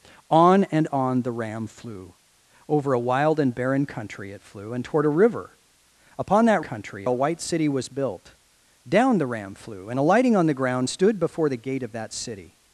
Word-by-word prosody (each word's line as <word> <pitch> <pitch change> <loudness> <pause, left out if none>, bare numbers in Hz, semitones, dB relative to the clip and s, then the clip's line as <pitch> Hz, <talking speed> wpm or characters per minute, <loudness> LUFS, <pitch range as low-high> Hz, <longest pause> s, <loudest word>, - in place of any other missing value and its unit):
"On 175 +5 +7
and 155 -1 0
on 130 -4 -1
the 125 0 -5
ram 110 -1 -7
flew. 105 -5 -17 0.5
Over 145 -2 0
a 125 - +2
wild 135 +6 +1
and 130 -5 +1
barren 130 +3 -1
country 100 -5 -12
it 100 -2 -17
flew 105 +4 -14
and 125 0 -5
toward 150 +3 -1
a 150 +2 +1
river. 230 0 +2 0.6
Upon 210 +4 +3
that 205 -7 +4
country 105 -8 -11
a 125 - 0
white 140 +7 -1
city 160 -3 -1
was 135 -4 -3
built. 135 +1 -7 0.5
Down 220 +3 +4
the 145 - -1
ram 105 -5 -8
flew, 100 -2 -16
and 125 +2 -5
alighting 230 - +4
on 175 -4 +3
the 155 - +1
ground, 125 -1 -2
stood 195 - +1
before 165 -2 -1
the 130 - -5
gate 135 +3 -6
of 120 -3 -9
that 110 -1 -10
city. 110 -6 -10
130 Hz, 200 wpm, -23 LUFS, 115-155 Hz, 0.6 s, On